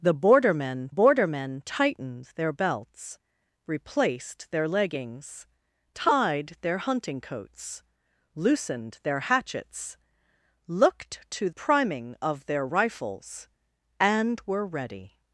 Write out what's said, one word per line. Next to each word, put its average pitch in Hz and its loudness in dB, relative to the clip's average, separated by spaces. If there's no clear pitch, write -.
The 170 4
bordermen 147 4
bordermen 151 2
tightened 131 -2
their 160 0
belts, 143 -4
replaced 156 -2
their 160 0
leggings, 147 -4
tied 185 2
their 175 -2
hunting 190 -2
coats, - -12
loosened 151 -2
their 143 0
hatchets, - -4
looked - 0
to 190 -2
priming 165 0
of 147 -4
their 143 -2
rifles, 147 -4
and 220 2
were 202 -2
ready. 117 -8